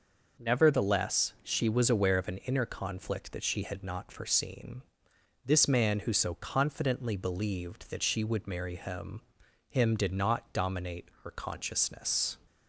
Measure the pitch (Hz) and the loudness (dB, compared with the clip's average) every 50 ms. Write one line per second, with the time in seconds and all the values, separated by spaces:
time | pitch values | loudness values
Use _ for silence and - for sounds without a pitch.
0 | _ _ _ _ _ _ _ - 120 117 123 139 160 156 143 139 101 98 104 92 | _ _ _ _ _ _ _ -6 0 0 4 8 8 8 8 6 4 4 4 2
1 | 95 101 - - - - - - _ - - - 117 110 107 123 120 120 120 101 | 2 0 0 0 0 -2 -4 -14 _ -6 -2 2 2 2 4 4 4 4 4 4
2 | 98 95 95 92 90 - 92 92 - - 131 135 120 - - - 98 95 95 95 | 6 4 4 4 2 -2 -6 -6 -4 -2 0 0 0 -2 -4 -6 -4 -6 -6 -6
3 | - - 95 95 - - - - - - - 104 98 - - 98 98 92 90 92 | -4 -4 -4 -4 -4 -8 -8 -6 -4 -2 -2 -2 -2 -4 -6 -6 -6 -6 -6 -6
4 | - - - - - - - - - 95 95 - - - 113 127 - _ _ _ | -8 -10 -12 -10 -4 -2 0 -2 -2 -4 -12 -12 -12 -12 -12 -12 -14 _ _ _
5 | _ _ _ _ _ _ _ _ _ 120 151 156 - - 131 123 113 107 104 104 | _ _ _ _ _ _ _ _ _ 2 4 4 4 4 4 4 4 4 2 0
6 | - 117 107 - - 90 85 _ - - - 131 139 147 - - 139 135 123 - | 0 0 0 0 0 -2 -4 _ -10 -2 0 0 0 0 0 -2 0 0 0 0
7 | 127 120 104 95 95 95 90 92 107 104 98 90 90 85 - - - - 95 95 | -2 -4 -4 -2 -2 -2 -2 0 -2 -2 -2 -2 -4 -8 -10 -12 -12 -10 -6 -4
8 | - - - 113 110 110 113 107 - 101 95 90 90 90 90 87 - 95 92 92 | -2 -2 0 0 0 0 -2 -2 -2 -4 -4 -4 -4 -6 -6 -6 -6 -6 -6 -6
9 | 92 90 92 - _ _ _ _ - _ _ _ _ _ - 135 120 113 110 104 | -6 -8 -10 -12 _ _ _ _ -20 _ _ _ _ _ 2 2 4 4 4 2
10 | 101 92 92 98 98 107 117 - - _ _ - 92 92 95 92 90 90 87 90 | 0 0 0 0 2 2 0 -2 -4 _ _ -2 -2 0 -2 -4 -4 -6 -8 -8
11 | - - _ _ _ - _ - - - - - - - - - - - - - | -12 -16 _ _ _ -12 _ -8 -8 -8 -8 -6 -8 -6 -2 -2 -2 -2 -4 -8
12 | - - - - - - - - _ _ _ _ _ | -6 -4 -2 -2 -2 -4 -6 -10 _ _ _ _ _